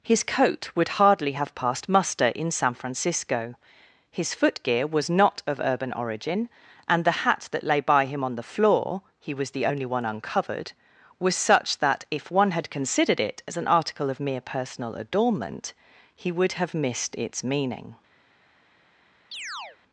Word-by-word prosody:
His 230 -1 +3
coat 265 -1 +1
would 170 +3 0
hardly 195 -8 +6
have 140 0 -4
passed 125 +1 -3
muster 190 -3 +4
in 160 +2 -4
San 130 -6 +1
Francisco: 125 -2 -3 0.6
his - - -3
footgear 120 +4 +1
was 155 +2 -1
not 195 +3 +4
of 145 -1 -3
urban 130 -1 -1
origin, 120 - -4 0.4
and 170 -1 +3
the 170 -1 +3
hat - - +1
that - - -3
lay 150 -1 +2
by 140 -2 +5
him 140 0 -5
on 130 -1 -2
the 120 0 -9
floor 205 -3 +2 0.2
(he 150 - -7
was 140 -1 -4
the 130 -3 -1
only 140 -1 -1
one 125 -1 -3
uncovered) 110 0 -3 0.5
was 185 0 +2
such - - +4
that - - +1
if 150 +2 -5
one 200 +2 +5
had 165 -3 -4
considered 145 - +1
it - - -2
as - - -9
an 170 - -4
article 155 -4 +2
of 135 +2 -6
mere 135 -3 -3
personal 130 -3 -7
adornment 205 - -2 0.4
he 180 -5 -4
would 185 +1 +1
have 175 0 -3
missed 135 -8 -2
its - - -5
meaning. 130 -2 -4
145 Hz, 165 wpm, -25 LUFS, 130-175 Hz, 0.6 s, hardly